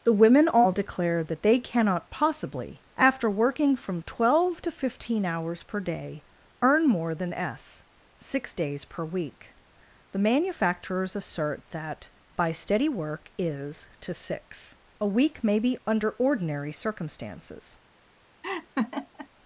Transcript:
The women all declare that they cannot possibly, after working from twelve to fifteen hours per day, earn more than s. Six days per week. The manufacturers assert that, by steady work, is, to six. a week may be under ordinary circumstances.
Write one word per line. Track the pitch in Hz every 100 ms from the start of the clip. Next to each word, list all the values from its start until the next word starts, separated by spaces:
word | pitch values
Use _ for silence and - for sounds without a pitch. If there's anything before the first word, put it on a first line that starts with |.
The | 233
women | 208 220 262 330
all | 233 214
declare | 185 196 - 175 170
that | 156 160
they | 208 247
cannot | 247 240 214 175 -
possibly, | - 302 - - 135 127 - _ -
after | 262 262 226
working | 196 240 269 294
from | 262 - 175
twelve | - - 233 311 359 330
to | 339
fifteen | - 254 - - 220 185
hours | 165 165 170
per | - 208
day, | 175 156 143 147 _ _ _ _
earn | 254 302 320
more | 180 165
than | 160 180
s. | - 160 123 - - _ _ _ _
Six | - 269 -
days | - 147 143
per | - -
week. | 160 185 151 _ - - _ _ _ _ _
The | 196
manufacturers | 208 262 370 - 185 180 - 185 190
assert | 208 - - 151 143 _
that, | 165 156 143 - _ _
by | - 170
steady | 160 - 208 302
work, | 233 156 151 - -
is, | 170 139 143 156 - -
to | -
six. | 170 - 165 _ - - - _ _
a | 208
week | 202 302 -
may | 220 208
be | 240 254 -
under | 220 214
ordinary | - 254 269 165 143 147
circumstances. | 151 220 214 160 - 110 80 - - - - _ _ _ _ _ _ 359 359 - - 220 269 - - 285 _